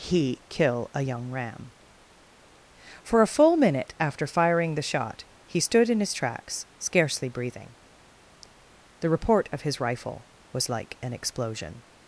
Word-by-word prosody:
He 155 -9 0
kill 120 -1 +1
a 140 - -1
young 125 -2 -5
ram. 125 -4 -8 1.3
For 230 -1 +4
a 220 - +7
full 315 - +6
minute 150 - +2
after 155 -1 -1
firing 170 +1 +2
the 150 - -2
shot 140 - -4 0.2
he 175 - -2
stood 230 +8 +5
in 235 -3 +2
his 200 -2 0
tracks, - - -4
scarcely 150 -7 +2
breathing. 125 0 -9 1.3
The 165 - +1
report 200 +5 +3
of 145 - -7
his 145 -4 -3
rifle 120 -1 -5 0.2
was 130 +1 0
like 115 -3 -6
an 125 -1 -6
explosion. 115 -2 -6
145 Hz, 145 wpm, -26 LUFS, 125-175 Hz, 1.3 s, a